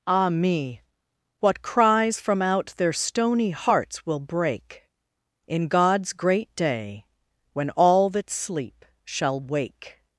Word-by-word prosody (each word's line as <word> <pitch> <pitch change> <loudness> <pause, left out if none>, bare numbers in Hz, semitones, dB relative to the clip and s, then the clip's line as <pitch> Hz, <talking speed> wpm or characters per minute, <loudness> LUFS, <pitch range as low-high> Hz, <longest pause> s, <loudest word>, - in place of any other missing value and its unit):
Ah 185 0 +3
me! 165 - -1 0.6
What 200 -2 +2
cries 225 -1 +3
from 205 -4 0
out 185 0 -1
their 170 -3 +1
stony 230 0 0
hearts 205 +7 -1
will 160 -3 -3
break, 155 - -5 0.6
In 165 0 -2
God's 185 +3 +2
great 185 +5 -1
day, 110 - -4 0.5
when 145 0 -3
all 180 +3 +5
that 205 0 -4
sleep 150 - -6 0.2
shall 135 0 -3
wake! 135 -3 -7
180 Hz, 125 wpm, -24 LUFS, 145-195 Hz, 0.6 s, all